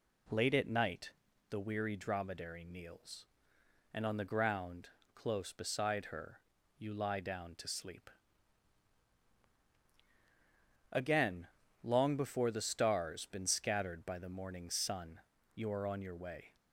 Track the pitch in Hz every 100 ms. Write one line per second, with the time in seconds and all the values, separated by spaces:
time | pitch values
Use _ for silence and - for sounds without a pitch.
0 | _ _ - 110 127 139 - 113 110 85
1 | - _ _ _ _ 104 104 110 110 101
2 | 117 101 95 90 85 85 85 87 85 85
3 | - - - _ _ _ _ _ _ 107
4 | 110 107 98 110 110 101 90 87 - _
5 | _ - 120 104 90 - 90 - 107 104
6 | 95 80 - - _ _ _ _ 107 104
7 | 101 101 92 92 85 85 - - 95 -
8 | - - _ _ _ _ _ _ _ _
9 | _ _ _ _ _ _ _ _ _ _
10 | _ _ _ _ _ _ _ _ _ 135
11 | 135 151 117 87 87 _ _ _ 117 123
12 | 139 143 135 127 120 110 - - 113 101
13 | 80 82 - 98 92 - - 104 95 85
14 | 87 90 92 95 95 92 87 - - 95
15 | 82 82 _ _ _ - 110 101 101 101
16 | 95 87 87 78 - _ _